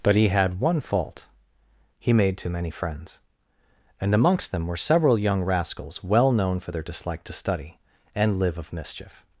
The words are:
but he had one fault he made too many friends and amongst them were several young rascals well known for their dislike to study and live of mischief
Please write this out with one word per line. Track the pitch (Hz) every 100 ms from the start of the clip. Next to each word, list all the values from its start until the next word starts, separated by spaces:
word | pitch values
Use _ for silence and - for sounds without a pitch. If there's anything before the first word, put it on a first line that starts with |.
but | 107
he | 101 107
had | 98 95 92
one | 139 170
fault | - 98 78 - - _ _ _ _ _ _ _
he | -
made | 117 98 92
too | 87
many | 87 87
friends | - 85 76 85 - _ _ _ _ _ _ _ _
and | 98
amongst | 104 151 185 -
them | 85
were | 82 87
several | - 165 156 113
young | 101 98
rascals | 92 92 87 - - -
well | 90 107 135
known | 117 92 92
for | -
their | 82
dislike | 78 - - 82
to | -
study | - - 87 73 - _ _ _
and | 107 107 95
live | 92 80
of | 78
mischief | 85 73 - - - _ _